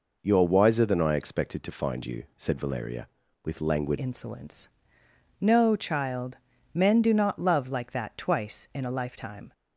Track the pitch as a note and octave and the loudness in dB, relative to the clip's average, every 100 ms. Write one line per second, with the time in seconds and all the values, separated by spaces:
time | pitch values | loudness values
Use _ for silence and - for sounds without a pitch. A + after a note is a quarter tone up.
0 | _ _ F#2+ G2 F2+ F#2+ G#2+ A2+ A2 F2+ | _ _ 2 4 6 6 6 4 2 2
1 | D#2+ D2+ - - D2+ D#2 - - C#2+ B1+ | 2 0 -2 -4 -4 -6 -8 -6 -4 -4
2 | A#1+ A#1 - _ - C#2 C#2 B1+ A1+ A#1+ | -6 -10 -12 _ -4 -2 -4 -4 -6 -8
3 | - _ _ _ D#2+ D#2 D#2 D2+ C#2+ D2 | -12 _ _ _ -10 -4 -2 0 0 -2
4 | B2+ B2 A#2 G#2+ D#2 - - _ _ _ | -2 -6 -8 -12 -8 -8 -8 _ _ _
5 | _ _ _ _ G3+ A#3 A3+ G#3+ - D3+ | _ _ _ _ 4 4 4 2 -2 -2
6 | C3+ B2+ B2+ - _ _ _ E3+ F#3+ A3+ | -2 -4 -6 -10 _ _ _ 2 4 4
7 | A3+ G#3+ G3+ - F3+ D#3 B2+ C3 B2 B2+ | 4 4 2 0 2 2 0 -6 -6 -6
8 | G#2+ - - D3 G#2+ - - C#3+ B2+ B2+ | -8 -8 -2 -2 -2 -8 -6 -6 -4 -4
9 | B2 - G#2 G#2 B2 _ _ | -6 -8 -12 -12 -16 _ _